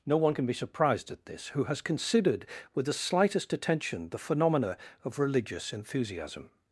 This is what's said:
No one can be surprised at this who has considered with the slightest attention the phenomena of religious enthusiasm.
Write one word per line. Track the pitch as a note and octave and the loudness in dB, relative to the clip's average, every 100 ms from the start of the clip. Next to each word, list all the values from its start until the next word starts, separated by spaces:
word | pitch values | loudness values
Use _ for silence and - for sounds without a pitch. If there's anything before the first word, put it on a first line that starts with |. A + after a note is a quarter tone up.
No | - D#3 | 2 4
one | D#3 | 4
can | D3 B2 | 2 0
be | |
surprised | A#2 A#2+ - D3+ A#2+ - | -2 -6 2 2 2 -2
at | - - | -14 -14
this | E2+ - | -14 -6
who | C#3+ | -4
has | C3 D3 | -2 -4
considered | - D#3 - A#3 F#3 G#2 - - - | -2 -2 4 4 4 2 -4 -16 -6
with | - C3 | -4 -2
the | |
slightest | C#3 - F3+ G3+ F#3 - | -4 0 4 4 2 -2
attention | D#3 - D#3+ - F#2+ E2 | -4 0 0 -2 -8 -6
the | A2 | -10
phenomena | - D3+ E3 D3+ G#2 F2 - - | -2 4 4 4 0 -4 -12 -10
of | C3+ C3 | -8 -2
religious | C#3 C3+ G#2+ F2 - | 2 2 0 -8 -6
enthusiasm. | A2 G#2 C#3 A2 F2 D2+ D2+ - _ _ | -8 -4 -4 -2 -6 -8 -12 -16 _ _